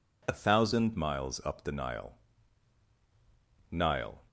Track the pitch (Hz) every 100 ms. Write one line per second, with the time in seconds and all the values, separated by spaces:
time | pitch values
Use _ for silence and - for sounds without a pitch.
0 | _ _ - - 104 107 110 120 113 110
1 | 76 69 67 65 76 - - 71 64 57
2 | 53 - _ _ _ _ _ _ _ _
3 | _ _ _ _ _ _ _ 85 82 69
4 | 53 - -